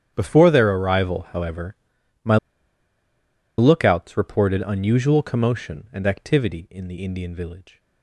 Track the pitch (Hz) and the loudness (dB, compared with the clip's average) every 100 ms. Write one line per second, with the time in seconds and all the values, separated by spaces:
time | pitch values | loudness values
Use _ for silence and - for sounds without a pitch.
0 | _ - - 151 175 147 107 95 92 95 | _ -8 2 6 6 6 2 0 0 0
1 | 92 87 - 92 85 85 87 - _ _ | 0 -4 -6 -6 -6 -8 -12 -14 _ _
2 | _ _ 113 110 _ _ _ _ _ _ | _ _ 0 0 _ _ _ _ _ _
3 | _ _ _ _ _ - 123 165 110 87 | _ _ _ _ _ 2 4 4 2 0
4 | - - 98 - 98 95 101 98 101 123 | -4 -6 -4 0 0 0 -4 -4 0 0
5 | 131 151 - 123 117 117 - 76 - 98 | 2 0 0 -2 -2 -2 -8 -14 -12 -4
6 | 98 98 - 151 110 85 95 92 92 87 | -4 -4 -2 -2 -2 -8 -14 -14 -12 -10
7 | 95 92 87 85 85 90 - _ _ _ | -8 -8 -8 -8 -10 -12 -20 _ _ _